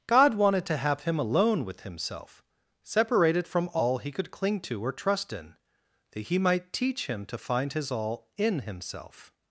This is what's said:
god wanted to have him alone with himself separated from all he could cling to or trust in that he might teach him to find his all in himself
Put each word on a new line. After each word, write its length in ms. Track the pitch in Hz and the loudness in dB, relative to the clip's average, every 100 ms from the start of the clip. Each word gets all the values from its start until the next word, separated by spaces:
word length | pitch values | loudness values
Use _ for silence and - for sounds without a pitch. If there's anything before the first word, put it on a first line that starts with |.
| - | 4
god 260 | 240 285 | 6 6
wanted 320 | 214 202 190 | 6 4 4
to 120 | 185 147 | 0 -2
have 260 | 143 143 | 0 0
him 160 | - 160 | 0 -2
alone 460 | 113 143 226 202 | 2 4 4 2
with 160 | 98 90 | -2 -6
himself 640 | 98 85 - 85 - - _ _ _ _ | -10 -8 -8 -8 -14 -20 _ _ _ _
separated 640 | - 208 220 233 165 170 175 | -2 0 2 4 4 4 0
from 220 | 175 175 | -2 0
all 260 | 110 120 127 | 0 0 0
he 120 | 135 | -4
could 200 | 139 170 | -6 -8
cling 280 | - 190 208 | -4 -2 -2
to 220 | - 107 | -4 -4
or 80 | 117 | -4
trust 400 | 131 196 196 - | -2 -2 -2 -4
in 240 | 98 78 - _ _ _ _ _ | -10 -10 -20 _ _ _ _ _
that 100 | 110 | -10
he 160 | 104 180 | -2 2
might 360 | 185 180 185 | 2 0 -2
teach 340 | - 254 262 - | -4 -4 -4 -6
him 180 | 107 101 | -6 -6
to 100 | 120 | -10
find 360 | - 123 139 | -2 -2 0
his 180 | 151 139 | -4 -4
all 380 | 120 110 117 _ | -4 -4 -6 _
in 240 | - 220 170 | -2 0 0
himself 720 | 107 92 - 80 - - - _ _ | -4 -8 -10 -12 -14 -18 -20 _ _